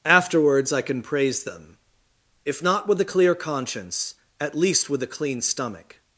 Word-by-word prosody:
Afterwards 155 Hz, -5 st, +5 dB
I 135 Hz, -, +1 dB
can 130 Hz, -3 st, -5 dB
praise 135 Hz, -1 st, -1 dB
them, 85 Hz, -1 st, -14 dB, 0.7 s
if 145 Hz, +2 st, -4 dB
not 190 Hz, +3 st, +1 dB
with 205 Hz, -2 st, +2 dB
a 195 Hz, -, +2 dB
clear 180 Hz, -2 st, +3 dB
conscience, 130 Hz, -, -5 dB, 0.2 s
at 150 Hz, 0 st, -5 dB
least 180 Hz, -1 st, +4 dB
with 140 Hz, -2 st, -2 dB
a -, -, -4 dB
clean 135 Hz, -4 st, -5 dB
stomach." -, -, -3 dB
145 Hz, 165 wpm, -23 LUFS, 130-180 Hz, 0.7 s, Afterwards